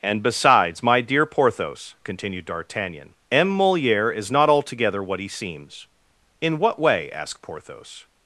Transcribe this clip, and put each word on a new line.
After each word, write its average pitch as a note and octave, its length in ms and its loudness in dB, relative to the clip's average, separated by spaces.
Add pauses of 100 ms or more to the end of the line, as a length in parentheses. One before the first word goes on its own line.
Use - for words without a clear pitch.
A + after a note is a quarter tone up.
"And G#2 200 -2
besides, A2+ 580 4
my A#2+ 200 4
dear C#3 260 0
Porthos," G2+ 640 -2 (100)
continued F#2 420 -8
D'Artagnan, E2+ 680 -8 (180)
"M. E3 180 4
Moliere E3 600 2
is G#2+ 220 -6
not D3 180 4
altogether A#2 540 0
what F#2+ 160 -4
he G2 80 -8
seems." D#2 580 -12 (560)
"In D#3+ 160 0
what G#3+ 220 0
way?" G#2 320 2
asked - 320 -10
Porthos. - 640 -16 (180)